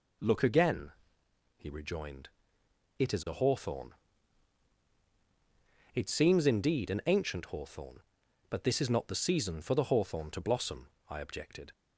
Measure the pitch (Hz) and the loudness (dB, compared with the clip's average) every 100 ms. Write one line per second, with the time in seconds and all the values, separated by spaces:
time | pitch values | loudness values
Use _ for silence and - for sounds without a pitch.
0 | _ _ 107 107 127 131 170 87 73 - | _ _ 0 2 4 4 4 0 -8 -20
1 | _ _ _ _ _ _ 73 71 73 82 | _ _ _ _ _ _ -10 -8 -6 -6
2 | 73 69 69 _ _ _ _ _ _ _ | -8 -12 -18 _ _ _ _ _ _ _
3 | 135 92 - - 131 135 - 67 60 - | -2 -2 -4 0 2 2 -4 -8 -12 -18
4 | _ _ _ _ _ _ _ _ _ _ | _ _ _ _ _ _ _ _ _ _
5 | _ _ _ _ _ _ _ _ _ - | _ _ _ _ _ _ _ _ _ -6
6 | 101 - 160 185 147 107 135 156 - 101 | -4 4 6 6 6 4 2 0 0 -2
7 | - 196 - 92 - 78 71 - 65 64 | 2 2 0 -6 -6 -8 -8 -12 -14 -16
8 | _ _ _ _ _ 98 - - 127 117 | _ _ _ _ _ -2 0 0 0 0
9 | - 98 - 180 95 80 - 135 131 123 | 0 -4 0 0 0 -6 0 0 4 2
10 | 98 82 78 - 101 123 - 69 67 _ | 2 -4 -6 -6 -2 0 -2 -8 -14 _
11 | _ 76 73 78 76 - 71 _ _ | _ -10 -8 -10 -12 -14 -16 _ _